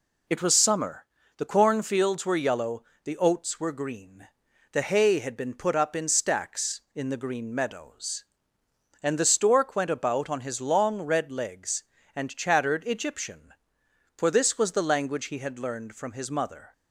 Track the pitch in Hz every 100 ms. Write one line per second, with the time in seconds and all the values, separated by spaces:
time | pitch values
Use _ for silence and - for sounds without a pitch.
0 | _ _ _ 160 175 - - 208 101 80
1 | _ _ _ _ 147 196 214 220 208 196
2 | 196 190 185 175 135 120 117 117 _ _
3 | - 156 175 175 - - 160 139 139 110
4 | 95 95 104 _ _ _ _ 147 139 202
5 | 214 175 127 117 127 123 180 156 151 165
6 | 156 - - 123 85 - - - _ -
7 | 131 131 127 120 113 123 123 95 71 _
8 | - - _ _ _ _ _ _ _ _
9 | 147 151 160 - 208 254 262 202 175 143
10 | 123 127 147 143 131 123 131 175 214 214
11 | 151 160 147 131 110 92 92 - _ _
12 | _ - 135 - 180 160 139 156 220 220
13 | 302 - - 82 76 - _ _ _ _
14 | _ - 165 190 262 - 208 196 160 147
15 | 139 143 - 139 139 123 123 113 113 -
16 | 127 113 127 147 120 85 - _ _